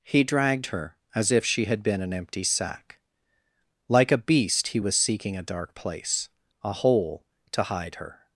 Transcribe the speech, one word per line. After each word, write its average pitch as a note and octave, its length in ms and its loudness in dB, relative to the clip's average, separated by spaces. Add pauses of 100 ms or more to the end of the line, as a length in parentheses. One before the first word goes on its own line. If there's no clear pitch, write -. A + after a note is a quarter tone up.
He C#3+ 200 4
dragged C3+ 440 0
her D#2 300 -8 (160)
as A2+ 180 2
if A#2 140 4
she - 200 0
had G#2+ 180 -2
been G2+ 180 0
an F#2 120 -4
empty F#2 300 -6
sack. - 560 -4 (880)
Like B2 240 6
a C3+ 60 4
beast B2 500 2
he - 120 -2
was G2 180 0
seeking G#2 400 -2
a F#2 60 -8
dark F2 340 -8
place - 540 -6 (360)
a G#2 80 -4
hole G2+ 520 2 (260)
to - 140 -2
hide F2 320 -6
her. - 240 -14 (160)